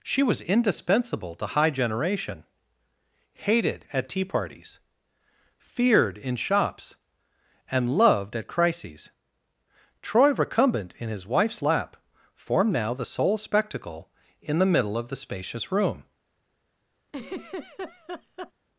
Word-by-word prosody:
She 275 - +1
was 240 -7 +1
indispensable 200 - +1
to - - -5
high 155 +2 +3
generation, 135 - -2 0.9
hated 220 +2 0
at 130 -1 -2
tea 190 +7 -1
parties, 195 - -6 0.8
feared 245 -2 +3
in 125 -2 -4
shops, 120 - -1 0.7
and 130 +2 0
loved 160 - +4
at 115 - -5
crises. 170 - -1 0.9
Troy 275 +6 +5
recumbent 230 - +1
in 115 - -6
his 100 -4 -7
wife's 205 - +1
lap - - 0 0.4
formed 205 +1 +1
now 115 -5 0
the 125 0 -6
sole 210 - 0
spectacle 210 - -3 0.3
in 150 +2 -2
the 185 - +5
middle 115 - +2
of 120 0 -5
the 135 - -5
spacious 100 - -7
room. 205 +2 0
165 Hz, 110 wpm, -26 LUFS, -, 0.9 s, Troy